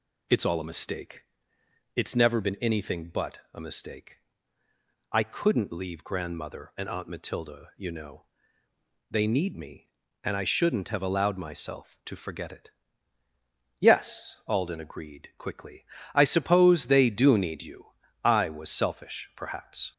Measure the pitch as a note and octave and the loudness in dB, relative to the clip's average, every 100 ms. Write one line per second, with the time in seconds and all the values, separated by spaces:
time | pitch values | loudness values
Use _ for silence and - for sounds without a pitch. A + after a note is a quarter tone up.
0 | _ _ _ A#2+ F#2+ E2 D#2+ - - D2+ | _ _ _ 2 2 -2 -4 -4 -4 -6
1 | - - _ _ _ _ _ _ _ - | -10 -20 _ _ _ _ _ _ _ -4
2 | A#2 B2 A#2+ A2+ G2 G2+ A#2+ G#2+ - F2 | -2 4 4 4 -2 -2 0 -2 -2 -6
3 | E2 F#2+ D2+ - _ F2 D#2+ - - C#2 | -4 -4 -4 -8 _ -12 -6 -6 -6 -14
4 | _ - _ _ _ _ _ _ _ _ | _ -20 _ _ _ _ _ _ _ _
5 | _ A2 A2+ - G#3+ D3+ G2+ E2+ F#2 E2 | _ -2 -2 0 2 2 0 -4 -6 -6
6 | - F#2 F2 E2+ D#2 D#2 D2 - G2 F#2 | -4 -4 -2 -4 -6 -10 -12 -8 -6 -6
7 | F2 E2 - F#2 D#2 D2 D2 _ F#2 E2 | -8 -10 -6 -6 -6 -14 -20 _ -8 -6
8 | D2 C#2+ _ _ _ _ _ _ _ _ | -12 -16 _ _ _ _ _ _ _ _
9 | _ A2 G#2+ A#2+ F#3 F2+ D2 C#2+ _ _ | _ 0 2 2 0 -6 -12 -16 _ _
10 | _ _ G2+ G2+ F#2+ - E3+ A#2+ F2+ G2 | _ _ -4 -2 -2 0 0 0 -2 -4
11 | F#2 F#2+ G2+ F#2+ D#2+ D#2 - F#2+ - _ | 0 2 0 -2 -6 -6 -6 -8 -16 _
12 | - F#2+ - F2+ F2 - - _ _ _ | -14 -10 -10 -8 -10 -12 -20 _ _ _
13 | _ _ _ _ _ _ _ _ G#3 - | _ _ _ _ _ _ _ _ 6 6
14 | - - - - - G#2 F2 E2 D#2 - | 2 -4 -6 -10 -2 -2 0 -6 -8 -10
15 | D#2 C#2+ - _ G2 - - - _ - | -12 -14 -20 _ -10 -10 -16 -20 _ -20
16 | - C#3+ D3 D#3+ - F3+ F3+ F3 - C3+ | -2 4 6 4 4 6 8 6 6 6
17 | B2+ G#2 C#3 A2 F2 D#2+ D#2 C#2 - _ | 6 6 6 6 2 -4 -10 -14 -20 _
18 | _ _ A#2 A2 F2 D#2 D#2 - G2 - | _ _ 2 2 0 -4 -2 0 0 -2
19 | - - - - - - - - - | -14 -14 -14 -12 -10 -10 -12 -12 -10